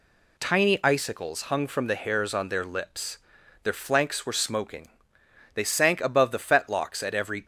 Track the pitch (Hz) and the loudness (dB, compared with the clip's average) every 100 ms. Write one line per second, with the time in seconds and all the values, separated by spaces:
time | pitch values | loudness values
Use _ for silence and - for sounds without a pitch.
0 | _ _ _ _ - 180 202 190 139 143 | _ _ _ _ 0 4 4 4 2 2
1 | - 107 82 80 - 143 143 - 120 101 | -2 -6 -8 -8 -4 -2 -2 -2 -2 -2
2 | - 107 104 104 95 95 90 90 - - | 0 -2 0 -2 -2 -4 -4 -8 -8 -10
3 | - - _ _ _ _ 107 - - 139 | -10 -12 _ _ _ _ -4 -4 2 2
4 | 147 - - - - 107 98 76 78 _ | 2 -4 -4 -4 -2 -4 -4 -12 -16 _
5 | _ _ _ _ - - 104 - 156 170 | _ _ _ _ -10 -4 -2 4 4 4
6 | 131 131 127 117 - 139 - 98 78 - | 2 4 4 2 4 4 4 -2 -2 -6
7 | 101 104 104 104 | -4 -4 -4 -6